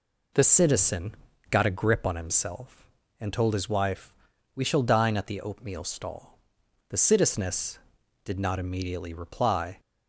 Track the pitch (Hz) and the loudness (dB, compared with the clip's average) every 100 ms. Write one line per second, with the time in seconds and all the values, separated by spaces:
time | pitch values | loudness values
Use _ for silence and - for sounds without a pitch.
0 | _ _ _ - 135 - 170 120 - 87 | _ _ _ 2 4 6 6 4 2 -2
1 | 92 - - _ _ 104 104 92 110 110 | -8 -12 -20 _ _ 2 2 2 2 2
2 | 95 85 85 - - 90 127 - _ _ | 0 -4 -2 -2 -2 -10 -16 -20 _ _
3 | _ _ 107 107 113 104 95 101 98 92 | _ _ -6 0 0 0 0 0 0 -2
4 | - _ _ _ _ - 131 151 117 110 | -10 _ _ _ _ -6 0 0 4 4
5 | 113 104 - 101 104 98 107 87 76 - | 4 0 -4 -8 -8 -10 -10 -10 -10 -8
6 | 90 - - _ _ _ _ _ _ 101 | -10 -10 -18 _ _ _ _ _ _ -2
7 | - 214 170 - 92 - - - _ _ | 2 4 4 0 -4 -4 -8 -12 _ _
8 | _ _ - 98 95 92 90 92 90 90 | _ _ -8 -4 -2 -4 -4 -6 -6 -6
9 | 87 82 85 - 120 92 85 95 _ _ | -8 -12 -14 -2 0 0 -4 -12 _ _